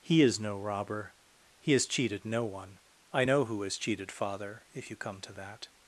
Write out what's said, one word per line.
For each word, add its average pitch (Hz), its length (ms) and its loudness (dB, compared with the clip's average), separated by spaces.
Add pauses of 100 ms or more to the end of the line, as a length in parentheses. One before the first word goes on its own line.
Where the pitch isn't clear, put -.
"He 165 200 6
is 110 180 6
no 104 180 -4
robber. 104 560 -6 (460)
He 156 140 4
has 127 120 6
cheated 104 400 -2
no 113 180 0
one. 95 360 -10 (340)
I 135 100 4
know 131 240 4
who 107 180 -4
has 98 140 -4
cheated 98 340 -4
father, 101 520 -6 (100)
if - 180 -12
you 107 60 -10
come 101 260 -10
to - 100 -16
that." 98 360 -14 (180)